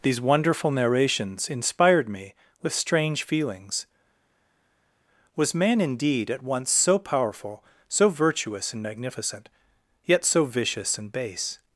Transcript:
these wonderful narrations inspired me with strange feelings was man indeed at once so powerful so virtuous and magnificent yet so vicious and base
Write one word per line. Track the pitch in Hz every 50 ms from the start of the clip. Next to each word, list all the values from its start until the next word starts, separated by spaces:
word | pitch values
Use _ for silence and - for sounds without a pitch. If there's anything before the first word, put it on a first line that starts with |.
| -
these | 135 127 120
wonderful | 123 127 143 151 156 170 160 - - 156
narrations | 139 131 123 117 123 127 139 135 - - 110 95 95 98 - -
inspired | 151 120 117 - - - 175 180 180 165 123 110
me | 101 95 98 98 _ _ _ _ _ _
with | - 160 -
strange | - - - 170 160 156 156 151 139 -
feelings | - 156 156 151 127 98 92 98 104 - - - _ _ _ _ _ _ _ _ _ _ _ _ _ _ _ _ _ _ _ _ _ _ _ _ _ _ _ _ _ _
was | - 151 - -
man | 165 180 220 240 226
indeed | 185 143 127 120 147 147 143 120 107 98
at | 120 135 127
once | 131 131 127 131 -
so | - - - 180 190
powerful | 196 196 - 147 131 127 107 101 - - 104 104 - _ _ _ _ _
so | _ - - 202 214
virtuous | 165 143 156 160 151 - - 113 104 98 - - -
and | 113
magnificent | 107 107 107 113 123 127 - - 107 - - 101 110 - _ _ _ _ _ _ _ _ _ _ _
yet | - 175 175 -
so | - - 170 151
vicious | 127 117 123 113 - - 113 98 - -
and | - 107 104 107
base | 127 127 107 90 85 - - - - _ _ _